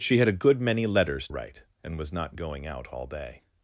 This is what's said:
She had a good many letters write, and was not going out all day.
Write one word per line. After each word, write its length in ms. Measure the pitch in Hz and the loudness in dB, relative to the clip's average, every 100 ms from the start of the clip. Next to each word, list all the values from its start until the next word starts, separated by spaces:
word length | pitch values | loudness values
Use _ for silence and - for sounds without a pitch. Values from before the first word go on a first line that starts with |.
She 160 | - 123 | 4 6
had 100 | 113 | 6
a 40 | |
good 280 | 92 143 131 | 4 4 4
many 280 | 123 113 113 | 2 0 2
letters 400 | 98 80 69 - | 2 2 -2 -6
write, 360 | 67 55 - _ _ | -8 -10 -16 _ _
and 160 | - 80 | -10 -8
was 140 | 78 | -6
not 240 | 85 82 - | -6 -6 -6
going 280 | 80 69 | -8 -8
out 300 | 76 65 62 | -8 -10 -10
all 140 | 62 65 | -12 -10
day. 340 | 73 65 60 _ _ | -10 -10 -14 _ _